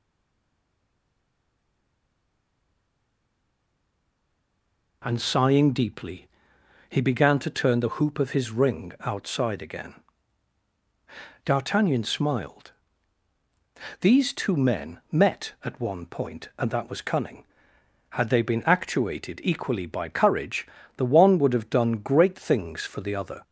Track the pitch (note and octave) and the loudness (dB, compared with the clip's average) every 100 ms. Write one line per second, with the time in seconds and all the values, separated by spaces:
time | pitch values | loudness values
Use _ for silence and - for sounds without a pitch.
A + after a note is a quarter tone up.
0 | _ _ _ _ _ _ _ _ _ _ | _ _ _ _ _ _ _ _ _ _
1 | _ _ _ _ _ _ _ _ _ _ | _ _ _ _ _ _ _ _ _ _
2 | _ _ _ _ _ _ _ _ _ _ | _ _ _ _ _ _ _ _ _ _
3 | _ _ _ _ _ _ _ _ _ _ | _ _ _ _ _ _ _ _ _ _
4 | _ _ _ _ _ _ _ _ _ _ | _ _ _ _ _ _ _ _ _ _
5 | A#2 A#2 - C3+ C3 C#3 D3 B2+ A2 - | -4 -4 0 4 6 6 4 2 -4 -4
6 | F2 - _ _ _ _ _ _ _ C#3+ | -12 -12 _ _ _ _ _ _ _ 0
7 | B2+ A#2+ D3 C#3+ D#3 - C3+ A#2+ A#2 - | 0 4 4 4 -2 0 2 2 -2 -2
8 | D3+ D3 C3 C#3+ A#2 A2 C3+ - G2 - | -2 -2 -2 -2 -4 0 0 0 -12 -10
9 | - G2+ - - A#2+ G2 - - E2 - | -8 -6 -8 -4 -4 -4 -8 -12 -12 -18
10 | _ _ _ _ _ _ _ _ _ _ | _ _ _ _ _ _ _ _ _ _
11 | _ - - - - C#3 C3 G#3 G3+ B2+ | _ -20 -20 -10 0 0 2 0 2 0
12 | G#2+ - D3 B2+ C#2+ - - _ _ _ | -2 -2 -2 -2 -6 -14 -20 _ _ _
13 | _ _ _ _ _ _ _ - - - | _ _ _ _ _ _ _ -18 -18 0
14 | F#3 C4 B3+ - - E3 C3 F#2+ D2 - | 4 4 4 -4 -2 2 2 0 -6 -16
15 | _ D#3 G3 - - - C3+ - A#2 F#2 | _ 2 2 2 -14 -10 -12 -6 -6 -6
16 | E2+ - A2+ E2 - - A#2 A#2+ A2+ F#2+ | -10 -8 -8 -10 -16 -6 -4 -4 -6 -10
17 | - D#3 A2+ - _ _ _ _ _ _ | -4 -4 -4 -12 _ _ _ _ _ _
18 | _ - A2+ B2 A2 A#2 D#3 F3 - - | _ -4 2 2 2 -2 2 0 0 -2
19 | G#2 D#2 - F2 - E3 - G#2+ E2+ F2+ | -2 -4 -10 -6 -4 -2 -4 -4 -4 -6
20 | E2 - G#3+ F2+ C#2+ - - - - - | -6 2 2 2 -4 -8 -10 -20 -20 -4
21 | B2+ D3 G3 F#3 C#3+ A#2+ G#2+ B2+ A#2 A2+ | 2 6 6 6 4 2 0 0 0 -2
22 | G#2 C#3 F#3 F#3 - B2 E2+ D2 - - | 2 4 4 0 -2 -2 -2 -10 -10 -8
23 | G2 G2 F#2 - _ | -6 -6 -6 -12 _